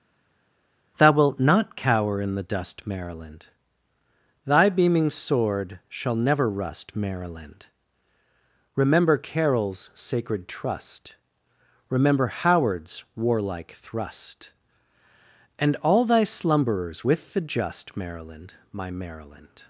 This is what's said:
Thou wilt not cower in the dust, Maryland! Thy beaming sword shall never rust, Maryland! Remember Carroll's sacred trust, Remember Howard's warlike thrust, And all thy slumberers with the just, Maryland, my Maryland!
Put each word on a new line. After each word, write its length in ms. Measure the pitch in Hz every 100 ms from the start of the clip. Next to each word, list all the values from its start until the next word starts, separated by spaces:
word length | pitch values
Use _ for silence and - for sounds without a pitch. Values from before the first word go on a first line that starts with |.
| _ _ _ _ _ _ _ _ _ -
Thou 140 | 156
wilt 280 | 147 143 135
not 360 | 131 190 -
cower 460 | - 135 113 104 101
in 140 | 101
the 80 | 98
dust, 400 | 92 98 87 - -
Maryland! 600 | 95 87 82 80 80 - _ _ _ _ _ _ _ _ _
Thy 240 | - 147 196
beaming 400 | 185 175 170 156
sword 680 | - - 131 110 101 92 92 _
shall 260 | - 127
never 340 | 113 123 143 120
rust, 460 | 98 87 - -
Maryland! 720 | 110 101 92 90 82 76 78 - _ _ _ _ _ _ _ _ _ _ -
Remember 400 | 135 160 165 147
Carroll's 760 | - 160 160 123 101 95 - -
sacred 520 | - 123 113 104 90
trust, 680 | - 135 85 - - - - _ _ _ _ _ _ _
Remember 380 | 127 143 139 120
Howard's 760 | - - 175 123 90 82 - - -
warlike 560 | 117 113 98 85 82
thrust, 800 | - - 113 101 - - - - _ _ _ _ _ _ _ _ _ _ -
And 180 | 147 143
all 280 | 151 208 233
thy 180 | 226
slumberers 840 | 214 - 170 151 120 98 87 82
with 300 | 120 165 -
the 60 | 196
just, 540 | 156 120 90 - -
Maryland, 600 | - 90 85 80 78 92 - _
my 180 | 101 92
Maryland! 680 | 90 90 80 73 73 73 -